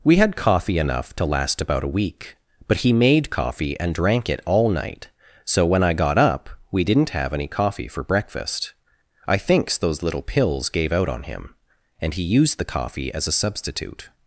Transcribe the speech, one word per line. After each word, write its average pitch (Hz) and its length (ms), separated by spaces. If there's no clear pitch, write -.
We 160 120
had 202 200
coffee 92 440
enough 65 360
to 92 100
last 69 360
about 73 220
a 69 40
week, 90 500
but - 100
he 127 140
made 131 380
coffee 78 500
and 85 140
drank 101 360
it 71 160
all 110 240
night, - 400
so 90 200
when 92 180
I 85 100
got 78 240
up 117 320
we 92 120
didn't 117 260
have 67 240
any 71 140
coffee 101 400
for 69 160
breakfast. - 720
I 98 120
thinks - 400
those 80 240
little 78 200
pills 76 460
gave 80 240
out 90 160
on 62 160
him 50 300
and 80 140
he 92 80
used 123 360
the - 60
coffee 65 480
as 80 140
a 85 60
substitute. - 760